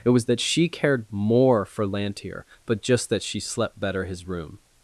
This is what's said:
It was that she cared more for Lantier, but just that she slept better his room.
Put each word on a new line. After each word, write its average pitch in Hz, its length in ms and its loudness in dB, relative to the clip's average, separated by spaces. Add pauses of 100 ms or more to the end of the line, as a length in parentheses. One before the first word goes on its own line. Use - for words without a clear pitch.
It 123 60 4
was 123 160 4
that 120 140 0
she 165 300 0
cared 135 420 0
more 110 540 4
for - 200 -4
Lantier, 98 580 -6 (220)
but 110 160 0
just - 280 0
that 104 140 0
she - 160 -6
slept - 400 -6
better 95 260 -2
his 90 220 -10
room. 87 320 -8 (260)